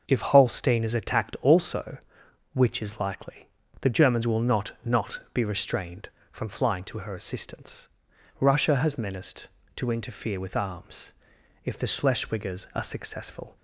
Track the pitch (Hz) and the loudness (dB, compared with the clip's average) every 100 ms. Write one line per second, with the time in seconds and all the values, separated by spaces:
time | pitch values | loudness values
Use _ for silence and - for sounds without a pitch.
0 | - 135 - 151 127 - - 117 113 113 | 2 0 8 8 8 2 2 2 2 -2
1 | - 120 - - 135 175 - - - - | 0 0 -2 0 6 6 6 -4 -6 -14
2 | _ - - _ _ 127 123 - 104 - | _ -20 -20 _ _ 2 2 2 -6 -4
3 | 98 92 - - - _ _ - 131 117 | -4 -4 -14 -18 -20 _ _ -2 0 4
4 | 139 120 117 110 120 110 - - 117 117 | 4 4 0 0 2 0 -2 -10 -2 0
5 | - - - - 107 98 - 110 87 90 | -2 -10 -4 -2 0 -2 -2 -4 -6 -12
6 | - _ _ - 110 - 127 92 95 107 | -16 _ _ -8 -8 0 0 0 -6 -10
7 | 95 90 - 120 - - - - - _ | -8 -6 -4 -4 -6 -10 -14 -14 -16 _
8 | _ _ - _ 135 143 - 135 156 - | _ _ -20 _ 2 4 2 2 2 0
9 | 104 95 - - - _ _ - 120 117 | -6 -6 -8 -10 -16 _ _ -6 -2 -2
10 | 110 - 113 95 95 123 101 87 - - | -6 -6 -4 -4 -2 -2 -4 -6 -12 -14
11 | - _ _ _ _ _ - - 117 - | -14 _ _ _ _ _ -8 -2 0 2
12 | 139 123 - 110 101 92 - - - 107 | 2 0 -2 -4 -6 -8 -6 -4 -4 -4
13 | - - - - - _ | -4 -4 -8 -10 -14 _